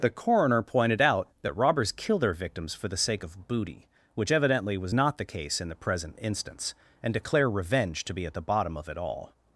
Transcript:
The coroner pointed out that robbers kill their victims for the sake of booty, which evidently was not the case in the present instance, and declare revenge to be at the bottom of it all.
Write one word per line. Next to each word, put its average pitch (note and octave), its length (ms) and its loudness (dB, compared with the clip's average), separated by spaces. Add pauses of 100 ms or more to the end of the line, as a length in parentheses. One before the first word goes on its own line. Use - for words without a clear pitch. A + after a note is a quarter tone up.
The B2 80 2
coroner C#3 540 2
pointed A#2 360 2
out B2+ 300 4 (120)
that D2 160 -4
robbers C3 340 2
kill - 280 -2
their G#2+ 140 4
victims E2 400 -6
for - 140 -8
the F#2+ 80 -4
sake G#2 300 -2
of F2+ 240 -16
booty, G#2 400 -4 (260)
which G#2+ 160 0
evidently C3 460 4
was F#2 180 -2
not C#3 240 4
the G2+ 80 -6
case D2+ 340 -6
in E2+ 100 -6
the D#2+ 60 -8
present F2 460 -4
instance, - 540 -6 (280)
and A2+ 120 -2
declare C#3 340 2
revenge G2 560 0
to - 80 -8
be F2 140 -4
at D#2+ 80 -8
the E2+ 80 -6
bottom F2+ 340 0
of D2 120 -10
it D#2 100 -8
all. E2 340 -8 (220)